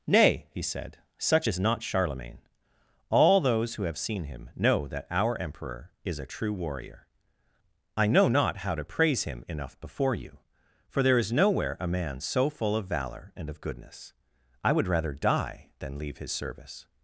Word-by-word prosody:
"Nay," - - +6
he - - -7
said, - - -5 0.2
"such 160 0 +3
is 95 -5 0
not 110 +4 +2
Charlemagne. 70 -10 -2 0.7
All 195 0 +7
those 115 -3 +1
who 110 - -6
have 85 -4 -3
seen 100 -6 -2
him 70 -5 -11
know 70 - +3
that 70 +1 -7
our 110 +7 +1
Emperor 75 -5 -8
is 85 -4 -3
a 65 - -7
true 105 - -4
warrior. 80 -8 -7 0.9
I 110 - +5
know 115 +3 +6
not 135 -5 +3
how 95 0 -2
to 75 - -4
praise 155 - +2
him - - -8
enough 75 -5 -8
before 135 -3 -1
you, - - -12 0.5
for 135 - +1
there 130 -1 +6
is 115 -1 0
nowhere 195 +8 +3
a 90 - -3
man 85 -7 -3
so 130 - +1
full 110 -8 -1
of 105 -4 -3
valor 65 -9 -5
and 75 - -8
of 75 0 -10
goodness. - - -10 0.5
I - - +5
would - - +2
rather 80 -4 +1
die 70 - -1
than 70 +1 -7
leave 75 -1 -7
his - - -6
service." - - -7
90 Hz, 185 wpm, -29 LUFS, 75-115 Hz, 0.9 s, All